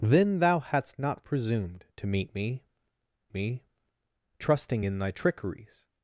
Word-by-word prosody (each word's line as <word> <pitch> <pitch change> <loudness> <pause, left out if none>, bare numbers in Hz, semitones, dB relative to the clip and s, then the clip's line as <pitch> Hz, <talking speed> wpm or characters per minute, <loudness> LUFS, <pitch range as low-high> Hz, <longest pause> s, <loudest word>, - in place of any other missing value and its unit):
Then 180 - +6
thou 175 0 +6
hadst 140 -1 -2
not 140 +1 -2
presumed 110 - -2
To - - -6
meet 95 -2 -1
me 110 +6 -4 0.7
me, 110 +6 -3 0.8
trusting 135 -8 +2
in 100 -1 -1
thy 95 0 -1
trickeries! - - -3
120 Hz, 130 wpm, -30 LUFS, 100-145 Hz, 0.8 s, Then